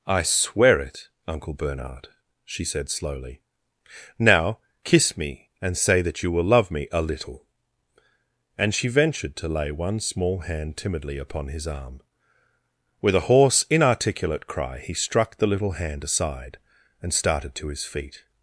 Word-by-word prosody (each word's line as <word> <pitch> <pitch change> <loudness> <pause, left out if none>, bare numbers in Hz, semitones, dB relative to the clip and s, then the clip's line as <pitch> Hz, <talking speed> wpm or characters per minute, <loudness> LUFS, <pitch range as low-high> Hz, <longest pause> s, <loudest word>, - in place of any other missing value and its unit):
"I - - +1
swear - - +5
it, - - -12 0.2
Uncle 80 0 -8
Bernard!" 65 -3 -8 0.4
she - - -8
said, - - -4
slowly. 65 -3 -7 0.8
"Now, 110 -2 +5 0.3
kiss 170 - +5
me, 75 -6 -9
and 90 -2 -4
say 90 - +4
that 85 - -5
you 90 - -1
will 85 0 0
love 115 -2 +5
me 75 -3 -5
a 85 -1 0
little!" 80 0 -8 1.1
And 105 +1 +1
she 125 - 0
ventured 140 - +1
to 80 - -6
lay 75 -2 -3
one 85 +8 -4
small 95 -3 -2
hand 80 -2 -8
timidly 75 -8 -6
upon 70 0 -9
his 80 +2 -9
arm. 65 -4 -10 1.0
With - - +3
a - - +1
hoarse, 130 -1 +7
inarticulate 155 -7 +1
cry 65 0 -7
he - - -10
struck 115 0 0
the 110 - +1
little 100 -1 -1
hand 75 -4 -7
aside 65 -5 -3 0.4
and - - -6
started - - 0
to 75 - -7
his 70 - -6
feet. 70 -1 -10
80 Hz, 155 wpm, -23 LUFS, 70-105 Hz, 1.1 s, hoarse